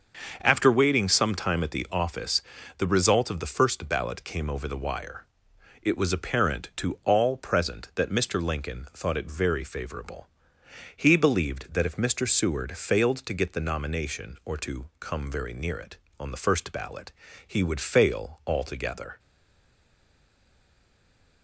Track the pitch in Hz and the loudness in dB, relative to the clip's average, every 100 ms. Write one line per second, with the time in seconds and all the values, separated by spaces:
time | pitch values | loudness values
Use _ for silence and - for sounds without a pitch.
0 | _ - - - 120 135 135 120 139 135 | _ -16 -16 2 4 8 8 8 4 4
1 | 95 - 110 95 95 85 78 65 - 90 | 2 2 2 0 0 0 0 -2 -2 -2
2 | 82 - - - - - - - 92 92 | -2 -4 -4 -4 -4 -20 -20 -4 2 4
3 | 92 107 120 90 - - 131 - 71 69 | 6 4 2 -4 -6 0 0 0 -4 -2
4 | 60 62 - 82 76 69 71 67 69 65 | -2 -6 -8 -4 -4 -4 -4 -4 -4 -6
5 | - - _ _ _ _ - - 104 90 | -8 -16 _ _ _ _ -20 -4 -2 0
6 | 92 87 - 123 87 62 - - 90 - | 0 -2 -2 2 2 0 -8 -6 -4 -2
7 | - 104 120 131 - 90 85 57 - - | 2 4 4 0 0 0 0 -8 -6 -2
8 | 82 104 - 95 85 76 71 62 67 - | 0 0 0 -2 -2 -4 -6 -10 -12 -6
9 | 87 73 71 76 90 80 67 67 64 - | -2 -2 -4 0 0 0 -4 -10 -10 -12
10 | 55 - - _ _ _ _ - - - | -12 -16 -18 _ _ _ _ -20 -20 2
11 | 147 170 156 107 73 67 - 87 82 - | 4 6 6 4 0 -4 -4 0 0 0
12 | 120 - 123 - 98 69 64 82 - 104 | -2 0 0 2 2 0 -6 -10 2 4
13 | 117 131 - 92 82 82 80 78 73 82 | 4 0 -6 -4 -2 -2 -2 -2 -2 -4
14 | 71 - 50 69 - 78 - 65 65 _ | -4 -8 -12 -12 -8 -6 -6 -8 -12 _
15 | - 80 69 69 62 60 82 57 - - | -6 -6 -4 -6 -6 -6 -6 -6 -10 -20
16 | _ _ 71 64 - 92 - - 73 - | _ _ -10 -2 2 2 0 -10 -8 -12
17 | - _ - - - 110 85 73 - 123 | -14 _ -20 -20 -6 -2 0 -2 4 6
18 | 107 55 53 - - 73 62 64 60 - | 6 2 -10 -10 -2 -2 -2 -6 -6 -8
19 | - - _ _ _ _ _ _ _ _ | -14 -16 _ _ _ _ _ _ _ _
20 | _ _ _ _ _ _ _ _ _ _ | _ _ _ _ _ _ _ _ _ _
21 | _ _ _ _ | _ _ _ _